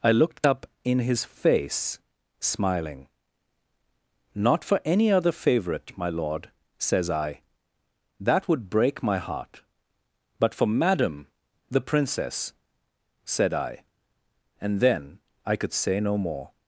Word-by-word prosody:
I 115 - +7
looked 150 +5 +4
up 135 -2 +3 0.2
in 125 0 +2
his 120 -1 +1
face, 70 - +1 0.4
smiling. 80 -8 -1 1.3
'Not 105 +4 +3
for 200 - +2
any 205 +7 +4
other 175 -3 +4
favourite, 105 - -1
my 90 0 -3
lord', 80 -2 -4 0.3
says 90 -2 +1
I; 75 -2 -3 0.8
'that 190 - +2
would 130 - 0
break 125 +7 +2
my 100 -2 +1
heart; 85 - -8 0.8
but - - +2
for - - +2
madam 105 - +1 0.4
the 135 +1 +2
princess!' 145 +1 -1 0.7
said - - +1
I; - - -4 0.8
and 100 -1 -2
then 100 - +2 0.3
I - - +1
could - - -5
say 95 - +1
no 105 0 0
more. 80 -9 -4
105 Hz, 125 wpm, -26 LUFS, 85-135 Hz, 1.3 s, I